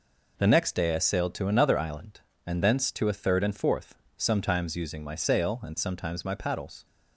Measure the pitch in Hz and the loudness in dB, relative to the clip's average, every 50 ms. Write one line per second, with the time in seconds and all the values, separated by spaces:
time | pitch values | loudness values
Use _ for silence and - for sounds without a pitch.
0 | _ _ _ _ _ _ _ _ 101 101 131 170 160 - - - 87 82 80 82 | _ _ _ _ _ _ _ _ 4 6 6 4 4 0 -2 0 0 2 2 0
1 | - - - 90 87 90 - - 98 98 104 113 147 143 107 71 80 80 76 76 | 0 0 0 0 0 -2 -2 -2 -2 2 4 4 4 4 2 0 0 -4 -6 -8
2 | - 110 - - _ _ _ _ _ 85 87 87 82 104 123 139 - - - - | -10 -14 -18 -20 _ _ _ _ _ -4 -2 2 2 2 2 2 -2 -6 -2 0
3 | 110 104 101 - - 95 92 92 95 104 98 - - 151 117 64 - - - _ | 0 0 0 0 0 2 2 2 2 0 -2 0 0 0 0 0 -2 -14 -20 _
4 | _ _ _ - - - 110 101 98 - 90 90 87 82 - 87 82 76 - 78 | _ _ _ -6 -2 0 0 0 0 0 0 0 0 -2 -4 -4 -4 -4 -6 -8
5 | 76 73 76 78 - - 131 101 85 92 113 123 110 78 80 - - 95 92 - | -8 -8 -8 -4 0 2 2 2 2 0 -2 -4 -6 -8 -6 -4 -4 -4 -4 -4
6 | - 87 85 90 - 95 98 - - 147 131 98 69 - - - - _ _ _ | -4 -6 -6 -4 -4 -6 -6 -4 -4 -4 -4 -4 -6 -12 -14 -20 -20 _ _ _
7 | _ _ _ | _ _ _